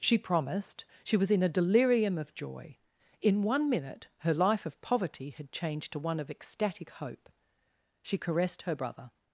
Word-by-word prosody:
"She 235 - +6
promised. 180 0 -2 0.2
She - - +2
was 195 -1 +3
in 205 -3 +5
a - - +6
delirium 210 +4 +4
of 155 -1 -7
joy. 65 -2 -10 0.4
In 205 -1 +4
one 280 +8 +2
minute 150 - -3
her 165 +1 +2
life 190 +6 +3
of 155 -3 -8
poverty 175 - -1
had 145 -1 -14
changed 155 -2 -4
to 150 - -4
one 165 +1 -2
of 150 - -6
ecstatic 210 -4 -4
hope. - - -11 0.7
She 195 - -2
caressed 175 +1 -1
her 175 - -1
brother. 125 -4 -6
180 Hz, 175 wpm, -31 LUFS, 150-210 Hz, 0.7 s, She